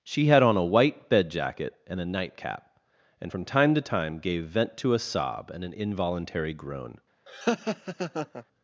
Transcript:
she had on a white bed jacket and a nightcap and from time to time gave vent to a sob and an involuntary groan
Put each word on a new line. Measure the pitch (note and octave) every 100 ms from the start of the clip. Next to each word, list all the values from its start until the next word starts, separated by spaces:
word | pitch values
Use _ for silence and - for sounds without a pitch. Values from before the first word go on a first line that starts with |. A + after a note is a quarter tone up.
she | - - D3
had | C#3+
on | B2 G2+
a |
white | F2 G#2+ D3 - _
bed | A2 E2
jacket | D#2+ C2+ - C2+ _
and | - F#2
a |
nightcap | F2 F#2+ F#2 - B1 G1+ _ _ _ _ _ _
and | F2
from | F#2+
time | F2+ C3+ D3
to | D3+
time | C#3 G2+ D#2 D#2+
gave | F2+ E2+
vent | D#2+ G2+ A#2 -
to | C3
a | A#2
sob | - F2+ C2+ A1 -
and | D#2+
an | F2+
involuntary | E2+ G#2 G2 F2 F2 E2+ F2 D#2+
groan | D#2 D2 C#2 A#1+ - _ _ - - - A3+ - - - F3 F3 E3 D3 B2 - _